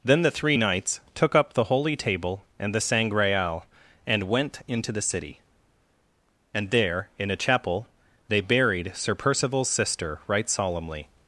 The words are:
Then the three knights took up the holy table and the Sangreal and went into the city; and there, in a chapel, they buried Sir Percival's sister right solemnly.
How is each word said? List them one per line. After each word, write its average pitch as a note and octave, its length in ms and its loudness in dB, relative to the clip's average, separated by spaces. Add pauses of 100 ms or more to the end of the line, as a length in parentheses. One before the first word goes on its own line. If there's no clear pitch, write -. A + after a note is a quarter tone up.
Then D3 200 4
the D3+ 80 4
three D3+ 260 0
knights G2+ 460 0 (120)
took - 220 2
up D3+ 200 4
the A#2 100 4
holy D3 320 0
table F#2 480 -4 (140)
and G2+ 140 -2
the A2 80 0
Sangreal G2+ 840 0 (420)
and G#2+ 160 2
went A#2+ 440 -2
into A#2 260 -4
the G#2 80 -2
city; D#2+ 400 -6 (1120)
and G2+ 160 -2
there, F#2+ 380 0 (100)
in G2 120 -2
a F#2+ 60 0
chapel, A2 520 0 (400)
they G#2 120 4
buried F#2+ 540 0
Sir - 200 -2
Percival's C3 540 0
sister D#2+ 600 -4
right G#2 200 0
solemnly. E2 600 -4 (180)